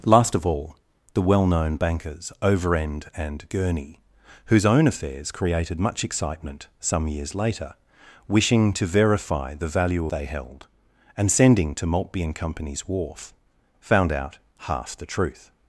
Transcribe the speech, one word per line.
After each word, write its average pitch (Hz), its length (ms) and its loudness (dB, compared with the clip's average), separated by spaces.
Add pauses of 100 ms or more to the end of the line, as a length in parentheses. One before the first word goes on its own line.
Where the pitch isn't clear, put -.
Last 113 300 6
of 92 140 0
all, 76 300 -4 (360)
the - 80 2
well 98 240 4
known 80 320 2
bankers 82 540 -4 (100)
Overend 85 720 0
and 73 340 -8
Gurney, 85 520 -4 (440)
whose 107 200 4
own 131 220 6
affairs 71 440 -4
created 85 480 -2
much - 240 -2
excitement 73 680 -8 (100)
some 78 280 -2
years 73 280 -6
later, 101 400 -4 (520)
wishing 107 460 4
to 101 140 -2
verify 85 680 0
the 78 140 -6
value 90 400 0
they 76 160 -4
held, 67 420 -12 (500)
and 101 140 0
sending 101 460 4
to 92 100 -6
Maltby 90 380 -2
and 80 100 -4
Company's 78 540 -8
wharf, - 440 -8 (480)
found 92 320 4
out 69 280 -6 (220)
half 62 340 -6
the - 100 -14
truth. - 460 -4 (160)